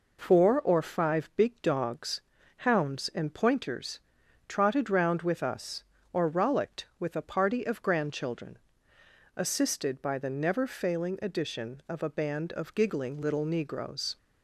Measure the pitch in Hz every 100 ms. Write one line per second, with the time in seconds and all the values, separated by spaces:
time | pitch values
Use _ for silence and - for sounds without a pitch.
0 | _ _ - 180 185 277 - 165 - -
1 | 160 160 - - 233 _ 165 135 120 120
2 | - - _ _ _ _ 247 220 143 135
3 | - - 151 - 226 269 - - - -
4 | _ _ _ _ - - 202 262 214 190
5 | 170 170 170 165 131 117 - - _ _
6 | _ 180 170 170 226 247 104 - - _
7 | 175 165 - - 196 247 226 233 - 170
8 | 147 - 131 117 - - _ _ _ _
9 | - - _ - 180 - 277 - 143 131
10 | 139 135 135 135 160 190 262 - 185 170
11 | 175 190 208 175 147 - 117 135 - 165
12 | 156 - 151 147 165 - 165 - 214 147
13 | 127 147 151 147 156 165 143 127 - 135
14 | - - _ _